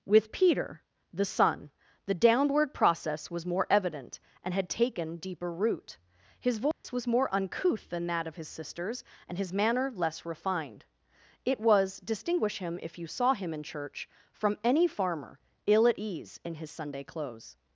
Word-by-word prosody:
With 215 +2 +6
Peter, 370 -3 +3 0.3
the 200 - +1
son, 150 -5 +2 0.4
the 195 - +1
downward 275 - +5
process 155 -2 +2
was 170 -1 -5
more 180 +1 0
evident 180 -10 +1 0.2
and 185 - -3
had 190 0 0
taken 175 -8 -1
deeper 175 0 -6
root. 205 - -2 0.4
His 250 -2 +1
voice 290 +8 -2
was 245 -1 -3
more 245 +2 +3
uncouth 195 - 0
than 175 0 -3
that 170 -1 -1
of 160 - -8
his 160 -3 -9
sisters 175 - -6 0.3
and 175 - -6
his 190 -2 -3
manner 235 +7 +2
less 165 -6 -2
refined; 165 - -4 0.6
it 260 -1 +1
was 200 -4 +4
distinguish 225 - -1
him 175 -2 -5
if 165 0 -9
you 170 - -7
saw 250 - +2
him 185 -7 -5
in 150 - -6
church, 145 -1 -8 0.2
from 210 -1 0
any 290 +9 +5
farmer, 175 - -3 0.3
ill 215 +3 +7
at 240 - +3
ease 205 -5 -7
in 170 -1 -6
his 155 -1 -9
Sunday 145 -4 -7
clothes. 125 - -9
190 Hz, 170 wpm, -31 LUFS, 165-230 Hz, 0.6 s, ill